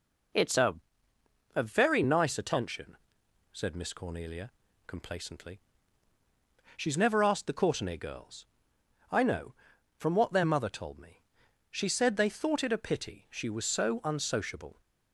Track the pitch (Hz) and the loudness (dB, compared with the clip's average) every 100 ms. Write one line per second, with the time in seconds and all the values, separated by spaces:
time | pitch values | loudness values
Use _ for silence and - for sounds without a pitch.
0 | _ _ _ - - - 120 82 _ _ | _ _ _ 0 2 4 4 2 _ _
1 | _ _ _ _ _ - 110 - 285 285 | _ _ _ _ _ -2 0 4 4 4
2 | 135 160 156 - - 147 117 - 73 - | 4 4 2 0 0 -2 -2 -8 -14 -20
3 | _ _ _ _ _ - 98 82 85 - | _ _ _ _ _ -6 -6 -4 -8 -8
4 | 90 85 82 82 98 _ _ _ - 87 | -8 -8 -8 -8 -10 _ _ _ -14 -12
5 | - 90 - - - 98 _ _ _ _ | -10 -10 -10 -14 -14 -16 _ _ _ _
6 | _ _ _ _ _ _ _ - 160 143 | _ _ _ _ _ _ _ -6 -2 2
7 | 226 214 208 196 - - - - 92 82 | 2 4 4 2 -2 2 2 2 -4 -4
8 | 76 64 - - - _ _ _ _ _ | -8 -8 -14 -20 -20 _ _ _ _ _
9 | _ 196 254 92 73 - - _ _ _ | _ 2 2 0 -6 -18 -20 _ _ _
10 | 156 185 240 185 165 151 113 - 80 71 | 0 2 4 4 4 2 0 -6 -10 -12
11 | 82 - _ _ _ _ _ - 202 - | -20 -20 _ _ _ _ _ -4 -2 2
12 | 247 202 208 - 311 302 240 214 - 151 | 2 4 0 0 0 0 0 -2 0 -2
13 | - - _ - 117 110 - - 214 233 | -2 -14 _ -6 -4 -2 -2 0 0 0
14 | 156 151 - 117 - - 71 - _ _ | -2 -2 -2 -2 -2 -8 -14 -16 _ _
15 | _ | _